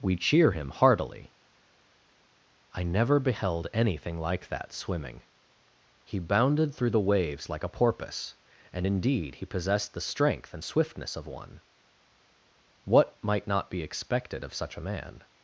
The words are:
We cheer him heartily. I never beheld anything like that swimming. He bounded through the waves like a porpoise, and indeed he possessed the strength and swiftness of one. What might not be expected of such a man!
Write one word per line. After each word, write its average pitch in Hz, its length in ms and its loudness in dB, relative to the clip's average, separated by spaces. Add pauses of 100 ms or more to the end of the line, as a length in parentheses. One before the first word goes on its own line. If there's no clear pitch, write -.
We 92 140 2
cheer 147 360 4
him 76 180 -4
heartily. - 640 2 (1400)
I 90 100 -2
never 117 360 4
beheld 92 540 -2
anything 92 440 0
like 85 300 -2
that - 260 -8
swimming. 73 480 -6 (840)
He - 160 -6
bounded 131 540 2
through 123 160 0
the 110 100 4
waves 92 500 2
like 78 140 -4
a 101 60 -4
porpoise, - 640 -2 (380)
and 90 140 0
indeed 95 500 0
he - 120 -10
possessed 95 480 -2
the 92 80 -8
strength - 520 -2
and 82 100 -10
swiftness - 540 -4
of 76 120 -8
one. 65 340 -12 (1200)
What 120 380 6
might 104 260 0
not 98 240 0
be 87 120 -4
expected - 600 -4
of 69 100 -10
such - 240 -8
a 82 40 -10
man! 82 420 -8 (200)